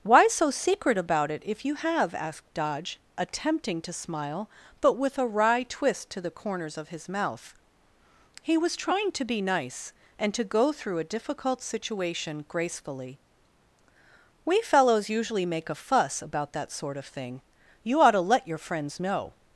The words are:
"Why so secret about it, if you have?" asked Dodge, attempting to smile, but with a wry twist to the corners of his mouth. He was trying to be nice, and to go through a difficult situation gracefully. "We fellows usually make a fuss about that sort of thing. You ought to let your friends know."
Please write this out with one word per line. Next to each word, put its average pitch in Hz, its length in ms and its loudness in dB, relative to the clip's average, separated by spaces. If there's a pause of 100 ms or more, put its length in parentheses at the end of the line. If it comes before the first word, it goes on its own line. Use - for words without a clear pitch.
"Why 269 260 10
so 320 200 2
secret 285 480 2
about 165 320 0
it, 151 160 -6
if 208 180 -6
you 285 120 -2
have?" 285 400 0
asked - 400 -10
Dodge, 151 440 -6 (200)
attempting 202 640 -2
to 175 100 -10
smile, 156 560 -6 (320)
but 277 120 6
with 262 260 -2
a 254 80 0
wry 220 340 2
twist - 480 -2
to - 120 -10
the 170 120 -6
corners 175 420 -6
of 156 120 -10
his 160 200 -14
mouth. 175 460 -6 (880)
He 320 160 2
was 330 180 0
trying 381 360 0
to - 140 -4
be 220 180 -2
nice, 175 500 -4 (240)
and 208 160 -2
to 240 100 -2
go 226 300 2
through 202 240 -6
a 160 160 -4
difficult 254 480 -4
situation 175 880 -6
gracefully. 139 720 -6 (1200)
"We 392 200 2
fellows 240 440 6
usually 214 380 0
make 165 240 -4
a 202 60 -4
fuss - 480 0
about 147 300 -4
that 147 180 -6
sort 139 260 -8
of 139 80 -12
thing. 127 380 -12 (400)
You 262 180 2
ought 233 160 8
to 185 40 4
let 214 260 2
your 160 100 -4
friends 151 420 -6
know." 175 360 -4 (200)